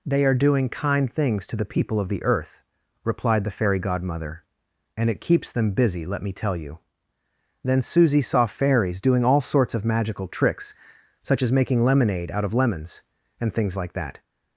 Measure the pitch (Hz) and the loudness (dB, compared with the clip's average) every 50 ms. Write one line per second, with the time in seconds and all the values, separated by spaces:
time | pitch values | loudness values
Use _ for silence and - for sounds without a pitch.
0 | _ - 139 139 143 135 135 123 139 143 143 135 135 123 - - - 143 139 143 | _ -2 0 2 2 2 2 4 4 2 4 2 0 -2 -4 -4 0 0 2 2
1 | 139 120 _ - 151 131 110 101 - - - 104 107 - - 180 - - 110 107 | 0 0 _ -2 0 0 0 -2 -4 -4 -4 -4 -4 -2 -2 -2 -2 0 -2 -2
2 | 98 92 104 82 - 113 117 85 78 - - - _ _ _ _ _ _ _ _ | 0 -2 -4 -2 0 0 -2 -2 -4 -8 -18 -20 _ _ _ _ _ _ _ _
3 | _ 113 110 - - 120 110 107 98 107 - - 110 101 98 95 92 98 90 92 | _ -6 -6 -2 0 0 0 2 0 -2 -4 0 0 2 2 0 0 -2 -4 -2
4 | 92 90 82 82 80 76 82 82 _ _ _ _ _ _ _ _ _ _ _ - | -4 -4 -4 -4 -6 -8 -10 -12 _ _ _ _ _ _ _ _ _ _ _ -2
5 | 113 117 104 - - - 175 160 - - - 120 110 107 95 131 123 107 87 87 | -2 -2 -2 -4 0 2 2 2 2 -2 -2 0 0 0 2 2 2 2 2 -2
6 | 80 87 101 - - 101 92 - - 104 92 85 78 71 76 - _ _ _ _ | -4 -4 -6 -6 -6 -6 -6 -4 -4 -2 -2 -4 -6 -10 -12 -14 _ _ _ _
7 | _ _ _ _ _ _ _ _ _ _ _ _ - 127 131 135 123 - - 175 | _ _ _ _ _ _ _ _ _ _ _ _ -2 0 0 0 0 2 4 4
8 | 170 147 143 147 131 - - 127 120 110 - - 139 143 135 123 101 90 90 92 | 4 6 4 2 0 2 2 2 0 0 0 -2 0 2 4 2 2 0 -2 0
9 | - 131 127 123 123 123 135 143 135 - - 143 127 - - 113 101 113 110 113 | 2 2 2 4 4 4 2 2 0 2 2 2 2 2 -2 -2 -2 0 0 0
10 | 110 110 104 - 95 92 - - 143 110 80 - - - - _ - - - - | -2 -4 -4 -6 -8 -8 -2 0 0 0 0 -2 -8 -10 -10 _ -20 -20 -20 -20
11 | _ _ _ _ - - 139 - 131 113 127 135 131 - 131 120 117 127 135 139 | _ _ _ _ -2 -2 0 0 2 2 2 2 2 2 2 2 4 4 4 4
12 | 127 107 95 90 87 78 82 104 104 95 107 123 131 123 95 78 80 87 - - | 2 2 0 -2 -4 -4 -4 -4 -2 0 0 0 0 0 0 -2 -6 -10 -12 -14
13 | _ _ _ _ _ _ _ _ 120 110 - 117 107 98 90 98 90 87 _ 92 | _ _ _ _ _ _ _ _ -4 -2 0 0 -2 -2 -2 -4 -6 -4 _ -8
14 | 80 69 - - _ _ _ _ _ _ _ | -8 -8 -10 -16 _ _ _ _ _ _ _